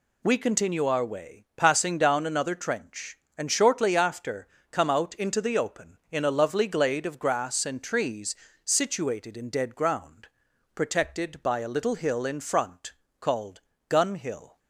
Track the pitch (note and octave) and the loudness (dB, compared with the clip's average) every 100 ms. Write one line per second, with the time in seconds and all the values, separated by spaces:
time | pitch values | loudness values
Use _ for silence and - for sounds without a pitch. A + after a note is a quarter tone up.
0 | _ _ G3+ B3+ B3+ G#3+ G3+ E3+ C#3 C3 | _ _ 0 2 2 0 0 0 2 2
1 | A#2+ G2 E2+ - _ - E3 D3+ F3+ E3+ | 0 -6 -10 -20 _ 4 4 6 0 2
2 | D3+ D3 D#3+ D#3 D3 F3 - A2+ E2+ - | 4 4 0 -2 -2 -4 -4 -4 -6 -16
3 | - - _ - D3+ - A3 B3 G#3+ F3 | -16 -18 _ -10 -4 4 4 6 2 2
4 | F3 - - G2+ - _ _ - D#3+ C#3+ | 2 -2 -8 -8 -12 _ _ 0 2 2
5 | E3+ - G3 G#3+ G#3+ A3+ A2+ - E2+ F#2 | 0 -4 -2 -2 0 0 -2 -8 -20 -20
6 | _ D#3 D3 C#3 D3+ F#3+ A3 F3 C#3 C#3+ | _ -2 0 4 2 2 0 2 2 0
7 | E3 D3 C#3+ B2 B2+ - D3 C3 - A#3 | -4 -2 0 0 -2 -4 -4 -6 -4 -2
8 | E3 G#2+ G#2 - - _ - - C#4 - | -2 -6 -10 -10 -16 _ -2 0 0 -2
9 | D3 A2 A2+ A2 A#2+ C3+ B2+ A2+ D#3 C3+ | -2 -4 -8 -12 -6 -2 -4 0 -2 -2
10 | D#2 E2+ - _ _ _ _ - D3+ F3 | -8 -20 -20 _ _ _ _ -4 -2 0
11 | D#3 - E3+ D3+ C3 A#2+ A#2 C3 A3+ A3 | -2 -4 -6 -2 -2 -2 -2 -2 -2 -2
12 | D#3 A#2+ C3 D3 - F3 G#2 F2+ - _ | -2 -2 -2 -6 0 0 0 -10 -20 _
13 | _ _ - A#2+ G#2 F#2 _ _ _ D3+ | _ _ -2 -2 -4 -16 _ _ _ 2
14 | F#3 F#3+ B2+ G2 - _ | 2 -4 -8 -10 -14 _